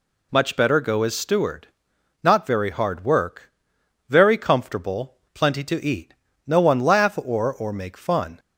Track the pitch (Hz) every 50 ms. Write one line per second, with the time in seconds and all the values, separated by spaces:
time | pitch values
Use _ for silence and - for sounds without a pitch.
0 | _ _ _ _ _ _ - 135 139 - - - 117 117 143 156 127 113 110 107
1 | 110 117 - - - - 202 208 156 85 - 78 - _ _ _ _ _ _ _
2 | _ _ _ _ - 165 208 214 - - 123 107 104 98 - - 113 101 90 85
3 | 92 123 156 127 87 87 _ - - _ _ _ _ _ _ _ _ _ _ _
4 | _ _ 127 156 190 208 226 214 - - 147 127 - - - 101 85 98 95 104
5 | 127 - _ _ _ _ _ - 160 147 135 139 135 - 170 160 135 147 127 87
6 | - _ _ _ _ _ _ _ _ - 151 180 175 160 135 123 123 151 190 214
7 | 208 202 - - - 127 117 107 110 131 135 - 113 107 101 98 92 92 - -
8 | - - 175 156 92 80 82 - _ _ _